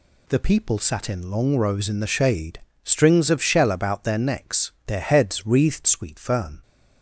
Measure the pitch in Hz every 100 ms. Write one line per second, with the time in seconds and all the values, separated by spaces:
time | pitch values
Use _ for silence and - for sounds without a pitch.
0 | _ _ _ 131 - 214 - 107 - 98
1 | - 95 90 104 131 139 104 101 101 104
2 | 107 - 135 92 80 - - _ - -
3 | 156 170 151 156 - 170 123 90 101 101
4 | - 107 131 104 _ - - _ - 98
5 | - 147 101 - 107 127 151 - - -
6 | 78 73 - 123 78 76 _ _ _ _